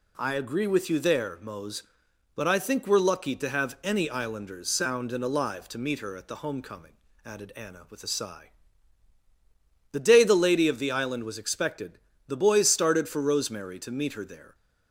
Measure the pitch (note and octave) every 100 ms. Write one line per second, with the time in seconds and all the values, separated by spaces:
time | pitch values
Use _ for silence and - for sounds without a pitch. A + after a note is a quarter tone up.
0 | _ - B2+ C#3 B2 D#3+ G#3+ F#3+ - D#3
1 | D#3+ D3 G#2 E2+ G#2+ G#2 G#2 G#2 - _
2 | _ _ _ - D3+ G3 - C4+ F#3+ G3+
3 | F#3 F3+ C#3 B2+ C3+ C#3+ C3+ - F#3 G#3
4 | D3+ B2+ A#2 A2 G2 F#2 F2 - D3+ B2+
5 | B2 B2 B2+ D3 B2 F#2 - A#2 C3+ C#3+
6 | G#2+ F#2 - A2+ D3+ C#3 - F#2+ D#2 _
7 | _ _ - G#2 G2+ - G#2+ F2+ E2+ G#2
8 | - - G#2 E2 D#2 _ _ _ _ _
9 | _ _ _ _ _ _ _ _ _ C#3+
10 | C3+ A#3 G#3+ F#3+ F3+ E3+ D#3+ B2 C3+ C3
11 | C3 B2 A2 G#2+ - - D#3+ - F#2 -
12 | _ _ - C3+ G3+ G#3 G3 - E3 D#3+
13 | D3 D3+ C#3+ D3 C3 G#2+ F#2+ F#2 - B2+
14 | D3 A2 F2+ E2 C#2+ _ _ _ _